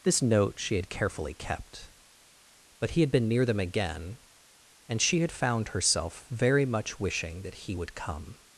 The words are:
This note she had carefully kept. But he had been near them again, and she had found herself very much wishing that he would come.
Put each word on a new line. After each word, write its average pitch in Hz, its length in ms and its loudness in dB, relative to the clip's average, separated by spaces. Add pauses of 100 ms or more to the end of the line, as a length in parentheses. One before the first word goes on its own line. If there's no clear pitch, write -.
This - 180 4
note 110 380 4
she - 160 -2
had 90 140 -2
carefully - 440 -2
kept. - 580 -8 (880)
But 117 120 0
he 165 100 4
had 143 100 4
been 120 160 4
near 120 180 4
them 113 140 2
again, 90 580 -2 (720)
and 113 120 0
she 170 200 2
had 165 100 0
found 117 380 0
herself - 600 -2
very 127 360 4
much 113 340 -2
wishing 90 440 -4
that 92 120 -10
he - 200 -8
would 87 220 -6
come. 78 420 -8 (200)